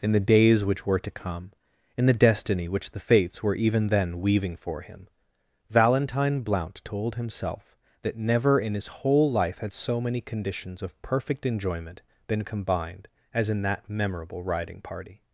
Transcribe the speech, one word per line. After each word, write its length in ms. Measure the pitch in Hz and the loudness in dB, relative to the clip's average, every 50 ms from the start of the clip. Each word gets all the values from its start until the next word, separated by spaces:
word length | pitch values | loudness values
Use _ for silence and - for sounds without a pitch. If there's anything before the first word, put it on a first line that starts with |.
In 120 | - 110 107 | 0 2 2
the 140 | 104 98 | 2 4
days 380 | 104 110 110 113 113 113 107 104 | 6 6 8 8 8 6 4 4
which 220 | 98 98 - - | 0 -2 -2 0
were 120 | 98 95 92 | 0 0 0
to 120 | - 101 | 0 -4
come, 400 | - - - 92 85 87 90 98 _ _ _ _ _ _ _ _ _ | -10 -8 -8 -8 -8 -8 -10 -14 _ _ _ _ _ _ _ _ _
in 120 | - 123 | 2 2
the 140 | 131 123 107 | 2 6 6
destiny 460 | 123 113 107 - - - 101 90 87 | 6 6 6 2 -2 -2 -2 -2 -2
which 240 | 85 92 101 - - | -2 -4 -4 -4 -6
the 80 | - 98 | -12 -14
Fates 440 | - - 120 107 92 85 - - - | 2 6 6 6 6 2 -6 -2 -2
were 100 | 104 95 | 0 0
even 340 | - 113 110 107 113 110 | 2 2 2 2 2 2
then 320 | 104 104 101 95 87 87 87 | 2 2 2 2 0 -4 -2
weaving 360 | 90 101 101 101 95 90 85 | 0 2 2 2 0 -2 -8
for 260 | - - 87 80 76 | -8 -8 -8 -8 -8
him, 260 | - - 90 90 95 _ _ _ _ _ _ _ _ _ _ _ _ _ | -10 -14 -18 -20 -20 _ _ _ _ _ _ _ _ _ _ _ _ _
Valentine 720 | 107 113 113 117 127 135 143 131 123 139 139 139 143 139 | 4 4 6 6 4 2 0 -2 -2 -2 0 0 0 -2
Blount 400 | 117 110 101 92 82 - - - _ | -2 0 0 0 -2 -6 -10 -16 _
told 320 | - 107 101 107 120 113 | -8 -6 -4 -4 -4 -4
himself 600 | 120 117 117 - - - 85 87 - _ _ _ _ _ _ _ _ - | -6 -8 -8 -6 -6 -6 -6 -6 -6 _ _ _ _ _ _ _ _ -6
that 120 | 107 - | -6 -6
never 460 | 113 107 110 117 120 117 143 139 135 | -2 0 2 2 4 4 4 4 4
in 140 | 104 110 104 | 2 0 -4
his 120 | 104 - | -4 -6
whole 420 | - - - - 135 139 147 156 147 | -8 -14 -4 0 2 4 4 4 4
life 300 | 123 107 90 85 - | 2 2 0 0 -2
had 160 | - 113 104 | -6 -8 -8
so 300 | - - - - 120 120 | -6 -6 -4 -4 -2 -2
many 180 | 120 123 120 123 | -2 -2 -4 -4
conditions 640 | - - 113 107 101 98 92 - - 92 90 - 98 | -6 -6 -6 -4 -4 -4 -6 -6 -10 -12 -10 -10 -10
of 180 | 90 _ _ | -10 _ _
perfect 440 | - - 131 123 - - 139 - - | -6 -4 -4 -4 -2 -4 -6 -2 -2
enjoyment 560 | 127 117 104 98 92 85 85 82 82 - - _ _ _ _ _ | -2 -2 -2 -2 -4 -4 -4 -8 -12 -16 -20 _ _ _ _ _
been 160 | - 110 107 104 | -4 -4 -4 -4
combined 640 | - - 104 95 92 92 87 82 82 90 92 - - _ _ _ _ - | -4 -6 -4 0 0 0 -2 -2 -8 -12 -16 -20 -20 _ _ _ _ -2
as 160 | 117 110 104 | -2 0 0
in 120 | 110 104 | 0 0
that 280 | 98 98 101 - _ - | 0 -2 -2 -4 _ -8
memorable 540 | 104 107 104 98 92 85 82 82 87 87 90 | -4 -2 -2 -2 -2 -6 -8 -10 -10 -8 -4
riding 380 | 92 87 85 85 87 90 87 | -2 -2 -2 -4 -8 -12 -16
party. 400 | - - 95 87 90 - 95 _ _ _ | -12 -12 -12 -12 -12 -14 -20 _ _ _